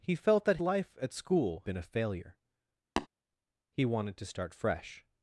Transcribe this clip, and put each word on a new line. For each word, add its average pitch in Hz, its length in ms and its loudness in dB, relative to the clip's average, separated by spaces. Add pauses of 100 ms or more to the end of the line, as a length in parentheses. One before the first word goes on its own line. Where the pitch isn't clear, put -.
He 180 120 0
felt 208 300 4
that 202 140 4
life 185 420 0
at 131 100 -4
school - 540 0
been 92 140 -4
a 87 40 -6
failure. 107 540 -4 (1400)
He 135 140 0
wanted 107 320 -2
to 101 80 -10
start 90 260 -6
fresh. - 540 -4 (160)